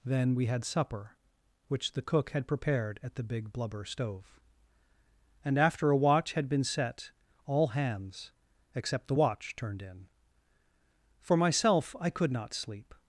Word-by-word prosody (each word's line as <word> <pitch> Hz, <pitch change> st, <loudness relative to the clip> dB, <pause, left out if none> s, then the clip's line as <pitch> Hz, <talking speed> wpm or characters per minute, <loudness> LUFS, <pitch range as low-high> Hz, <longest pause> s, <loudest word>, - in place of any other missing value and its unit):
Then 130 Hz, -1 st, +2 dB
we 125 Hz, -1 st, +1 dB
had 120 Hz, -1 st, -2 dB
supper, 115 Hz, -9 st, -3 dB, 0.5 s
which 135 Hz, -1 st, -2 dB
the 135 Hz, -, -3 dB
cook 155 Hz, +1 st, 0 dB
had 145 Hz, -5 st, -3 dB
prepared 135 Hz, -8 st, -1 dB
at 125 Hz, -, -10 dB
the 130 Hz, -, -5 dB
big 110 Hz, -2 st, -7 dB
blubber 110 Hz, -4 st, -6 dB
stove, 100 Hz, -3 st, -7 dB, 1.1 s
and 140 Hz, 0 st, +2 dB
after 155 Hz, -1 st, +5 dB
a 140 Hz, -, +6 dB
watch 145 Hz, +3 st, +5 dB
had 155 Hz, -5 st, -1 dB
been 140 Hz, -2 st, +2 dB
set 125 Hz, -, -3 dB, 0.3 s
all 145 Hz, +3 st, +3 dB
hands 105 Hz, -11 st, -4 dB, 0.4 s
except -, -, -4 dB
the 135 Hz, -, +1 dB
watch 140 Hz, -8 st, +2 dB
turned 100 Hz, -5 st, -7 dB
in." 95 Hz, -1 st, -15 dB, 1.1 s
For 175 Hz, -, +3 dB
myself, 175 Hz, +1 st, +4 dB
I 175 Hz, 0 st, 0 dB
could 165 Hz, -5 st, 0 dB
not 115 Hz, -4 st, -5 dB
sleep. 105 Hz, -1 st, -7 dB
130 Hz, 155 wpm, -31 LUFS, 110-145 Hz, 1.1 s, a